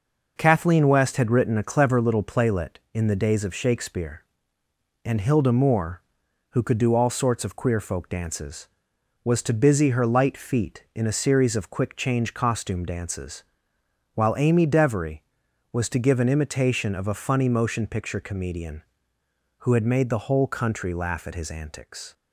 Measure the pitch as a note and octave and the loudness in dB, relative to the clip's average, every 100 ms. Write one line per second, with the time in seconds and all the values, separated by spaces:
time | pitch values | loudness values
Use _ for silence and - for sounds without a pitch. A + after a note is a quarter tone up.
0 | _ _ _ - D#3+ D#3+ F3 E3 C#3+ C#3 | _ _ _ 2 4 4 4 4 6 4
1 | C3 - A2 B2 A2+ A2 - - C3+ B2+ | 2 0 2 2 2 0 0 2 4 4
2 | A#2 A2 G2 - A#2 F#2+ D#2 - _ A2+ | 2 0 0 0 0 0 -4 -12 _ -2
3 | A2 G2 A2 G#2+ G2 - B2+ A#2+ - F#2 | 0 2 0 0 -2 -2 -2 -2 -4 -8
4 | D#2+ D2+ _ _ _ _ _ _ _ _ | -8 -12 _ _ _ _ _ _ _ _
5 | A2+ A2 G2 D3+ C3 A#2+ C#3 A2+ F2 F2+ | -4 -2 2 2 4 4 2 2 -2 -10
6 | _ _ _ _ _ B2 - A2 A#2 A#2 | _ _ _ _ _ -4 0 2 2 4
7 | B2 - C3 A#2 G2+ - C3 A2+ - F#2 | 2 0 -2 -2 -6 -4 -2 -2 -2 -8
8 | - F2+ E2+ - D2 D2 - _ _ _ | -6 -8 -8 -10 -10 -14 -20 _ _ _
9 | _ _ A#2+ A#2+ - A2 C#3+ C#3+ D3 B2 | _ _ -2 0 0 4 4 4 2 2
10 | A#2 B2 C3+ - - B2+ F2 - _ - | 2 2 0 -4 -4 -2 -2 -10 _ -6
11 | A2+ - C#3+ C3+ B2+ G#2+ - - C3 - | -4 -2 2 2 2 0 -6 -4 -4 -4
12 | C#3 B2 A#2 - B2 A2 - F2+ F2 F2 | -4 -2 -4 -2 -2 -2 -4 -6 -4 -8
13 | E2+ - C2+ - _ _ _ _ _ _ | -8 -10 -10 -16 _ _ _ _ _ _
14 | _ - A2 G#2+ D3 E3+ D#3+ D#3 D3+ G#2 | _ -2 0 2 2 4 4 4 2 0
15 | D#2+ D#2 _ _ _ _ _ B2 A2 C3 | -6 -10 _ _ _ _ _ -4 -2 0
16 | B2 B2+ B2 D3 C#3+ C3 B2+ A#2+ A2 F#2+ | 2 2 2 0 -2 0 0 0 -4 -4
17 | G2+ G2+ - C3+ C3 A#2 A#2 - G#2+ A2 | -4 -6 -2 0 2 0 0 -2 -4 -6
18 | - G#2 - G2 F2+ E2+ E2 D#2 _ _ | -6 -10 -8 -6 -6 -6 -10 -12 _ _
19 | _ _ _ _ _ _ - A#2+ A2 B2+ | _ _ _ _ _ _ 0 2 2 0
20 | B2+ A2+ - C3+ C3+ - A#2 G#2+ F#2 E2+ | 0 -2 0 0 0 -2 -4 -2 -6 -4
21 | F2 E2 - E2+ D#2 D#2+ D#2+ - - - | -4 -6 -8 -10 -8 -10 -12 -14 -18 -18
22 | - _ _ | -18 _ _